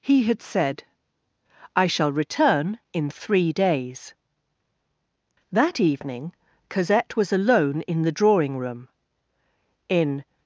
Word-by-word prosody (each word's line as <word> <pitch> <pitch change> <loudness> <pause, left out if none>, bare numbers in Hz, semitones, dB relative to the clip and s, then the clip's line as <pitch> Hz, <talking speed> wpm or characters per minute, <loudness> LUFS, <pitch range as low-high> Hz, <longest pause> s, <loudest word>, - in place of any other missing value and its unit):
He 275 -2 +4
had 230 -1 -1
said: 150 -8 -2 0.9
"I 185 - +5
shall 155 -4 +1
return 175 - +1
in 150 -5 -3
three 180 -1 0
days." 140 -10 -2 1.4
That 325 -6 +2
evening, 145 -1 -2 0.4
Cosette 205 +5 0
was 205 -3 0
alone 190 - +3
in 165 -2 -2
the 165 - +1
drawing 160 -7 +2
room. 125 0 -9 1.0
In 145 -6 0
165 Hz, 110 wpm, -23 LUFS, 145-205 Hz, 1.4 s, I